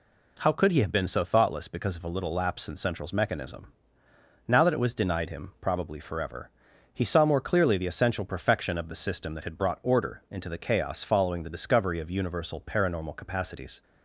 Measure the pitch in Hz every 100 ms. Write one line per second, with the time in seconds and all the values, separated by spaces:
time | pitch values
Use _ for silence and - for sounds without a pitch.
0 | _ _ _ - - 147 202 165 95 101
1 | 92 98 87 110 104 78 - 87 104 85
2 | 87 90 87 87 90 - - 78 95 82
3 | 78 101 107 78 64 50 - _ _ _
4 | _ _ _ _ - 123 170 123 120 -
5 | 95 85 82 73 90 _ - 90 85 76
6 | - 80 69 60 - _ _ _ _ -
7 | 120 160 151 139 - 175 151 98 90 -
8 | 120 117 95 90 - 113 - 85 82 82
9 | - - 80 78 82 80 95 - 123 123
10 | 76 - _ 98 87 82 - 107 69 71
11 | - 104 92 87 80 80 - 120 95 85
12 | 80 95 92 85 85 78 - 110 95 85
13 | 80 - - 95 92 71 67 - _ _